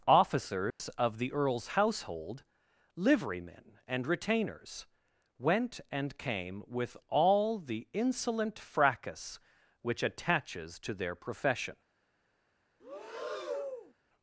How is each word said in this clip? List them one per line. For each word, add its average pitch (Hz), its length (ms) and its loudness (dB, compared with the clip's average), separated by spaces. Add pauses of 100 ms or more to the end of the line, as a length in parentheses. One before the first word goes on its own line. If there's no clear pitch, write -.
Officers 127 800 4
of 113 300 0
the 127 120 -2
Earl's 139 360 0
household, 113 760 0 (540)
liverymen 131 800 0 (100)
and 127 200 -2
retainers, 170 800 -2 (500)
went 208 420 0 (120)
and 139 260 -4
came 98 500 -4
with 120 300 -4 (100)
all 202 520 4
the 123 340 -4
insolent 220 640 0
fracas - 840 0 (420)
which 117 220 -2
attaches 107 760 -2
to - 140 -6
their 90 220 -4
profession. - 600 -2 (2500)